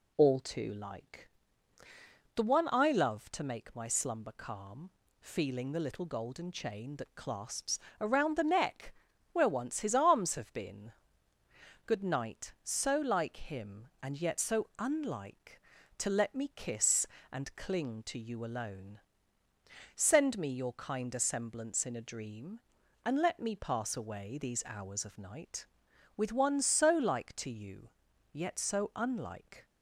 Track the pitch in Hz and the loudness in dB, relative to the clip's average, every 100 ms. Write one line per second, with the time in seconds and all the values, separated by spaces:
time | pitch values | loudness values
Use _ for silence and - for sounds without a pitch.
0 | _ - 147 131 - - 110 104 101 98 | _ 6 8 6 -2 -6 -6 -6 -8 -12
1 | _ - - _ _ _ _ _ - - | _ -20 -20 _ _ _ _ _ -20 -20
2 | - - _ - 220 285 330 247 294 240 | -20 -20 _ -2 4 4 4 4 6 6
3 | 135 107 - - 143 117 - 123 113 - | 4 2 -10 -6 -4 -4 -8 -10 -2 0
4 | 135 113 107 - - 101 98 113 180 _ | 0 -4 -8 -12 -10 -8 -10 -12 -14 _
5 | _ _ - - 143 127 131 160 147 - | _ _ -6 -2 0 -2 -2 -2 -2 -4
6 | 175 120 117 131 175 - 123 104 123 143 | -6 -4 -6 -8 -10 -6 -8 -8 -10 -10
7 | 131 - - 104 113 - - - - - | -10 -8 -6 -6 -6 -8 -4 -6 -6 -6
8 | 214 269 311 311 311 359 - - - - | 2 4 4 2 4 4 2 -2 -18 -18
9 | _ _ _ 349 262 131 123 - 202 247 | _ _ _ 4 4 4 -2 -4 2 6
10 | 330 294 180 - 110 117 98 101 107 - | 8 6 4 -2 -6 -8 -8 -10 -16 -18
11 | _ _ _ _ _ - - - - 208 | _ _ _ _ _ -20 -20 -20 0 0
12 | 196 143 113 - - - - - 277 285 | 2 2 0 -8 -14 -12 -4 0 2 2
13 | 285 190 156 - - 139 101 101 120 _ | 4 2 2 -4 -8 -6 -8 -12 -16 _
14 | 131 143 170 - - 220 - - 233 311 | -6 0 0 0 2 0 0 -4 -2 -2
15 | 277 117 98 - - - - - - - | -2 -4 -8 -14 -20 -20 -20 -20 -20 -4
16 | 202 196 202 262 285 - - 110 - - | 2 4 2 0 -6 -6 -6 2 2 4
17 | - - - 135 135 - - 185 139 110 | 0 -8 -10 -8 -8 -8 -2 -2 -2 -6
18 | - 127 113 117 117 120 113 98 95 104 | -8 -10 -8 -6 -6 -6 -6 -8 -14 -16
19 | _ _ _ _ _ _ _ - - - | _ _ _ _ _ _ _ -20 -18 0
20 | - 311 277 220 151 127 127 - - 135 | 6 8 6 0 -2 -2 -4 -6 -6 -4
21 | 123 120 - 123 117 113 113 101 127 120 | -4 -2 -2 -2 -4 -8 -4 -4 -2 -6
22 | 113 117 107 107 151 226 _ _ _ _ | -8 -8 -8 -10 -12 -14 _ _ _ _
23 | 226 269 339 - 226 208 - 120 104 - | 0 2 2 2 -6 -4 -2 -2 0 -4
24 | 110 104 101 143 139 120 - 104 98 101 | -6 -8 -6 -6 -4 -4 -6 -8 -6 -6
25 | 104 - 95 127 - - - _ _ _ | -8 -10 -12 -12 -10 -12 -14 _ _ _
26 | _ - 214 233 277 285 269 - 311 339 | _ -4 -2 2 2 4 2 6 6 6
27 | 226 123 - - 139 113 101 95 110 _ | 4 0 -2 -10 -8 -8 -10 -12 -18 _
28 | _ _ _ 147 175 - - 202 208 - | _ _ _ -6 -6 -4 -2 0 -2 -2
29 | 247 240 107 90 _ - _ _ | -2 -2 -4 -8 _ -20 _ _